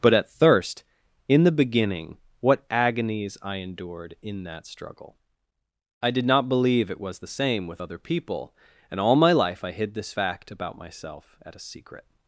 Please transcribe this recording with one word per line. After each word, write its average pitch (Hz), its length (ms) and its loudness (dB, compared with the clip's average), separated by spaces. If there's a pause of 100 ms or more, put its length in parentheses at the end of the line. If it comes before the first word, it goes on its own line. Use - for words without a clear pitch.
But 117 120 6
at 104 160 2
thirst, 135 540 4 (440)
in 143 160 6
the 175 80 6
beginning, 113 640 0 (220)
what 131 300 2
agonies 113 720 -2
I 98 160 -8
endured 87 640 -10
in 101 220 -10
that 82 220 -12
struggle! - 520 -18 (840)
I 123 80 0
did 123 160 0
not 131 240 2
believe 127 400 2
it 95 100 -8
was 95 200 -8
the 90 100 -14
same 117 400 -4
with 85 160 -10
other 85 160 -10
people, 104 580 -8 (360)
and 92 100 -4
all 113 140 4
my 165 180 6
life 92 320 0
I 90 60 -6
hid 104 240 -6
this 107 180 -8
fact 95 400 -6
about 92 260 -10
myself 80 600 -16 (100)
at 82 80 -16
a - 60 -20
secret. - 440 -18 (240)